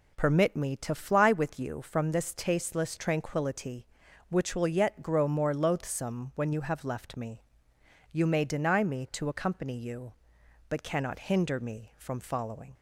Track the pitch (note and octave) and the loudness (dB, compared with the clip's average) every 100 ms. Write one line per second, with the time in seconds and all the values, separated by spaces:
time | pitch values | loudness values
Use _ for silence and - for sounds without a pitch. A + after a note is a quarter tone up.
0 | _ - D3+ D#3 G3+ D3+ C#3 C3+ - - | _ 0 4 6 4 2 -4 -4 -4 -6
1 | - G3 G#3 F#3 D3 - C3 D3+ - D#3+ | 2 6 6 6 0 -2 -6 -6 -4 0
2 | D#3 E3 - - - F3 - E3 D#3+ - | 2 0 -2 -4 0 0 0 -2 -4 -4
3 | - D#3 - E3 C#3 - C3+ B2 - _ | -2 -2 -2 -2 -2 -4 -8 -10 -14 _
4 | - - _ F3 - F3+ E3+ E3 G#3 - | -20 -20 _ 0 2 0 2 4 2 0
5 | D#3+ D#3+ D3 D3 D3 C#3+ D#3 F3 - - | 0 2 4 2 2 2 2 2 -4 -6
6 | B2 A#2+ B2+ - D3+ D3+ D3 D#3 C3+ A#2+ | -4 -6 -8 -2 0 0 -2 -4 -4 -6
7 | - - A#2 A2 _ _ _ _ _ - | -8 -10 -10 -12 _ _ _ _ _ -20
8 | _ D3+ E3 D#3 D3 D3 D#3 F#3+ G3+ C3 | _ 0 2 4 2 0 2 2 2 -2
9 | C3 - D3 - F#3+ F#3 C3+ B2 A#2+ A#2+ | -6 -4 -4 -2 -4 -4 -6 -6 -6 -8
10 | B2 - _ _ - - - D#3 - D3 | -12 -18 _ _ -20 -20 -8 -8 -2 -2
11 | C3 - - F#3+ D#3+ C3 A#2+ A2 G#2+ _ | -2 -6 0 2 2 0 -4 -10 -14 _
12 | - B2+ - B2+ A2+ A2 C3 C3 | -8 -8 -4 -4 -4 -8 -14 -18